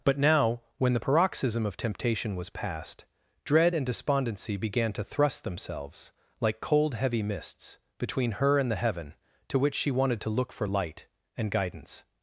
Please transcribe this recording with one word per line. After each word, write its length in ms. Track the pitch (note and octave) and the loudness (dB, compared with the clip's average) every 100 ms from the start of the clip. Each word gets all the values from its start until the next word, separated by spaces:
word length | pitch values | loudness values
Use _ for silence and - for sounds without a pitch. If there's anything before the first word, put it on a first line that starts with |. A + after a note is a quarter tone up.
But 140 | - C#3 | 2 4
now, 440 | C#3+ D#3 A#2 A#2+ _ _ | 4 6 4 0 _ _
when 160 | B2+ | 2
the 60 | A#2+ | 2
paroxysm 680 | - D3 F#3 - B2+ A2 G#2+ | 2 2 2 2 0 0 -2
of 100 | - | -2
temptation 580 | A2+ G2+ A#2+ A2 A2 | -4 -2 -2 0 -2
was 140 | F#2 F2 | -4 -4
past, 560 | - G2+ D#2+ - - - _ _ _ | -6 -6 -4 -6 -8 -12 _ _ _
dread 300 | - D3+ E3+ | 2 4 4
and 140 | E3 C3 | 2 0
despondency 680 | B2 - C#3 A#2+ G#2 - G2+ | 0 2 0 0 -2 -2 -2
began 360 | G#2+ A#2+ A2+ | 0 0 0
to 100 | G#2+ | -2
thrust 400 | G2+ - C#3+ - | -4 2 2 2
themselves, 720 | G#2 F2 - D#2 C#2+ - - _ _ _ | -4 -4 -4 -6 -6 -8 -10 _ _ _
like 220 | A2 - | -2 -2
cold 340 | - D3+ D3+ | 0 2 2
heavy 280 | A#2 B2+ A#2 | -2 -2 0
mists, 560 | G#2 F#2+ - - - - _ _ | -2 -4 -6 -6 -8 -8 _ _
between 340 | A#2+ - A#2+ | -4 -2 -2
her 260 | G#2+ C#3 C#3+ | 0 2 2
and 120 | B2+ | 0
the 120 | G2 | 0
heaven 320 | A#2 F2 D2+ - _ _ _ | 0 -2 -8 -14 _ _ _
to 100 | C3+ | 0
which 160 | C#3+ | 2
she 160 | - D3+ | 0 0
wanted 300 | B2+ C3 A#2 | 0 0 0
to 80 | A#2 | 0
look 240 | A2 B2 | 0 -2
for 140 | - | -2
light 420 | G2+ G2 E2+ - - _ _ - | 0 0 -2 -6 -20 _ _ -6
and 160 | G#2+ | 0
guidance. 520 | G#2 F#2+ F2+ - - - _ | 0 -2 -4 -6 -6 -8 _